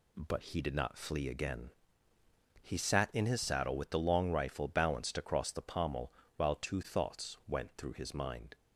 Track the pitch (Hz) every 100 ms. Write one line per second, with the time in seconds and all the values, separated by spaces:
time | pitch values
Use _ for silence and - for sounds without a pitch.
0 | _ - 76 - - 85 73 69 64 -
1 | - 78 67 62 71 58 62 - _ _
2 | _ _ _ _ _ - - 90 - 101
3 | 104 113 107 123 - 67 64 67 71 80
4 | 85 87 90 80 67 - 71 80 82 64
5 | - - - 73 - - - 87 82 62
6 | 62 - _ - 76 73 - 95 - 98
7 | 73 - - - - 69 62 - 69 -
8 | 64 71 67 60 57 - _